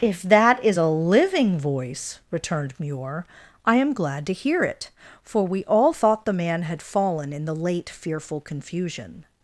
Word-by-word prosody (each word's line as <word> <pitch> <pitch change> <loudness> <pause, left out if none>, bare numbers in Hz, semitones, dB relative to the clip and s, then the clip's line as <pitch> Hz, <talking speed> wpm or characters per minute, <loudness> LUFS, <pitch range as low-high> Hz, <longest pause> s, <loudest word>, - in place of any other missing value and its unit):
"If 200 -6 0
that 225 +6 +7
is 210 -5 +3
a 165 -1 +3
living 200 - +3
voice," 135 -2 -5
returned 155 -4 -4
Muir, 145 +2 -7 0.4
"I 225 - +6
am 275 +3 +3
glad 150 - -4
to 190 - -1
hear 285 - 0
it; - - -3 0.3
for 210 -4 0
we 190 +1 -3
all 250 +10 +5
thought 220 -7 +2
the 210 - +1
man 170 -1 -2
had 165 -2 -7
fallen 170 -8 -2
in 145 +1 -8
the 160 0 -4
late 175 +2 -3
fearful 155 -3 -7
confusion. 160 +4 -9
175 Hz, 170 wpm, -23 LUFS, 155-215 Hz, 0.4 s, that